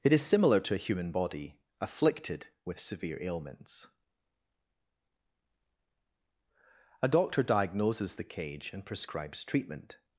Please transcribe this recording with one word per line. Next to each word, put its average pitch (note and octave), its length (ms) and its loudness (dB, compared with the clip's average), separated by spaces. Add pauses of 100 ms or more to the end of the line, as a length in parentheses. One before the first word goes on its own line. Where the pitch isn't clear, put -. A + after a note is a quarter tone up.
It C#3 80 6
is D3 140 6
similar E3 360 6
to - 120 -2
a G2 40 0
human F2+ 360 -2
body D2+ 480 -2 (220)
afflicted - 680 -2 (160)
with F2+ 160 -6
severe E2 420 -4
ailments. E2 680 -8 (3250)
A - 60 2
doctor D#3 360 2
diagnoses G#2 720 2
the A2 80 -8
cage D2+ 500 -8
and G2 120 -12
prescribes - 580 -6
treatment. - 560 -6 (180)